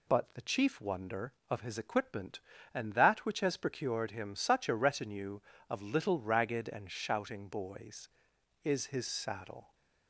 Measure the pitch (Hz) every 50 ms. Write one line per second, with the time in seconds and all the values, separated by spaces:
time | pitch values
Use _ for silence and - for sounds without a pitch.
0 | _ _ 135 120 - _ - - - - - - 269 269 - - 107 101 95 92
1 | 95 92 - 95 110 135 _ _ _ _ 131 113 104 123 107 113 - - - 254
2 | 262 - - 110 92 - - - _ - - - - - - 139 113 107 101 117
3 | 139 185 214 - - 220 202 - 196 185 - - - 156 - - 156 131 113 113
4 | 113 107 101 113 104 101 98 - - - 247 262 - - 123 107 123 143 139 -
5 | 127 107 101 101 98 98 101 104 _ - - - - _ 123 101 101 101 120 156
6 | 156 202 180 143 110 107 110 113 117 110 117 117 113 - - 107 101 92 - -
7 | - - 113 107 101 - 113 101 101 95 107 107 95 92 98 - 113 110 - -
8 | - - _ _ _ _ _ _ _ _ _ _ _ 160 143 127 - - 135 131
9 | 117 - - - - - 101 95 92 - - - - _ _ _ _ _ _ _
10 | _